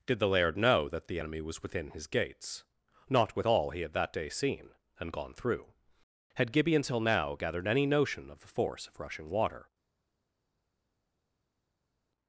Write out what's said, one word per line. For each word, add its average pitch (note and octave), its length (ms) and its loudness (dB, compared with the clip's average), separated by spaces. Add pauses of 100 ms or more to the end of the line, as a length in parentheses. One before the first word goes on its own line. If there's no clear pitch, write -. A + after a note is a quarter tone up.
Did A#2+ 140 -2
the G#2 80 4
laird F2 300 4
know G2+ 320 4
that D#2+ 180 -6
the F2 120 -4
enemy D#2 240 -4
was D#2+ 200 -8
within D#2 300 -6
his D#2 160 -12
gates? - 560 -4 (460)
Not B2 260 4
with F#2+ 100 0
all E2+ 260 4
he E2+ 100 -6
had D#2+ 120 -6
that F2 200 -2
day D#2 160 -4
seen - 400 -4 (300)
and E2 120 -6
gone C#2 220 -8
through, - 400 -4 (640)
had A#2+ 160 0
Gibbie D3+ 240 4
until C3 240 2
now F2+ 360 2
gathered F2 320 -2
any C3+ 180 4
notion C#3 440 0
of D2+ 120 -18
the - 60 -20
force D2 400 -4
of - 120 -20
rushing D#2 300 -10
water. G2+ 400 -2 (2500)